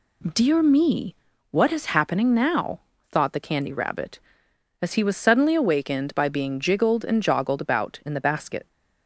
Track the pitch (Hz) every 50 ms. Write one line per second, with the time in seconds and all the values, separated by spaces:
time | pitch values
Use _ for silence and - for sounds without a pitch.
0 | _ _ _ _ - 175 - - 233 269 320 330 320 302 269 285 339 320 202 -
1 | - 180 - _ _ _ _ _ _ _ - 151 220 311 330 302 - - - 156
2 | 151 - 170 190 233 254 240 226 247 311 349 226 - - - - _ _ _ _
3 | _ _ - 160 143 139 - 143 - - 156 139 143 - 139 131 104 - - -
4 | - - - - _ _ _ _ _ _ _ _ _ _ _ _ 180 175 - 220
5 | 208 202 196 - - 220 233 247 285 311 320 330 269 185 156 143 139 - 139 135
6 | 135 143 - - 147 147 143 143 139 135 135 135 - 175 190 202 226 226 226 233
7 | 214 - 226 226 190 - 135 127 135 - 139 139 160 - 127 110 104 - - -
8 | _ 147 147 143 - 143 151 147 - - - - - _ _ _ _ _ _ _
9 | _